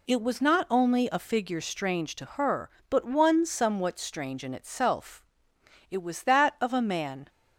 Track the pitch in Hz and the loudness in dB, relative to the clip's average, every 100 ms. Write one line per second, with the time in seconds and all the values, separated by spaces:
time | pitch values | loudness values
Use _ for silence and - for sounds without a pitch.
0 | - 247 226 240 285 349 - 240 247 247 | 0 0 0 0 2 2 2 2 4 2
1 | 247 175 - 226 185 165 - - 190 175 | 0 -2 -2 -2 -2 -6 -6 -4 -2 -2
2 | 156 - - - 277 156 85 _ _ 262 | -4 -10 -12 -4 0 -2 -4 _ _ 0
3 | 233 285 320 320 330 - 226 202 180 - | 2 4 4 4 0 0 0 0 -2 -4
4 | - - 135 131 131 131 - - 247 151 | -10 -8 -8 -8 -8 -10 -12 -2 0 0
5 | - - _ _ _ _ _ - _ 190 | -6 -20 _ _ _ _ _ -20 _ -8
6 | 170 165 - 262 294 - 247 254 226 175 | -6 -4 2 4 4 0 -2 0 0 -2
7 | 147 135 139 _ _ | -4 -8 -16 _ _